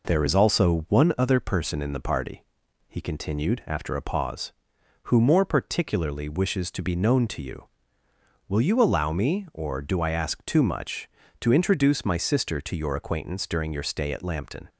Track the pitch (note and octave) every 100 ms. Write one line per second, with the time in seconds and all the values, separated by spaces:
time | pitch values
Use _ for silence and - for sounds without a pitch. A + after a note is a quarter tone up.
0 | - E2 D2 F2+ G#2+ - F2+ E2 D#2 G#2
1 | E3+ - B2+ C3 - F#2 D#2+ D2+ C#2+ C#2
2 | D2 C#2+ B1+ - _ _ _ _ _ -
3 | - D2+ - D2 D2+ A#2 - D2+ - C#2
4 | - D2+ B1+ - - _ _ _ _ _
5 | - A#2+ A#2+ F3 G3 D3 - - - F#2+
6 | D#2 D2 D2 D2+ F#2+ G2 F2 - F2+ F2
7 | G#2+ C3 A#2 - C2+ G#1+ - _ _ _
8 | _ _ _ _ _ G2+ C#3+ A#3 G3+ E2+
9 | D2+ E2 A#2 G3 F#3+ - D2+ C2+ D2 F2+
10 | E2 E2 D#2+ - - D#3+ A2 G#1+ - -
11 | - _ _ _ A#2 C#3 - E3 C#3 D3
12 | G2+ E2+ - C#3+ - D#2 - E2 D2+ C#2
13 | - E2 - F#2 - E2 D#2 D2 - -
14 | D2 C2+ F2+ D#2 C2 - -